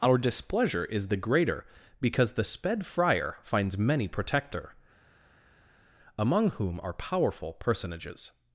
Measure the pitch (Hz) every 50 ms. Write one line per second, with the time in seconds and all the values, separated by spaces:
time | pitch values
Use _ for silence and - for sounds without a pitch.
0 | 123 127 127 127 123 123 110 - - - - 220 247 180 - 87 87 - 113 104
1 | 98 98 104 95 95 107 131 165 175 120 78 - - - - - - - - _
2 | - 117 - - 127 113 - - 107 - - - - 180 226 220 185 - - 170
3 | 175 175 120 82 71 71 - - - - - 104 98 98 95 98 104 123 151 147
4 | 107 90 - - 98 - - 143 - - - 90 - - - - - _ - _
5 | _ _ _ _ _ _ _ _ _ _ _ _ _ _ _ _ _ _ _ _
6 | - - _ - 107 117 160 208 226 190 - - 104 92 85 87 - 92 85 -
7 | - - 180 185 160 107 - - - 80 82 - - - 113 - - 87 85 85
8 | - 85 90 - - - _ _ _ _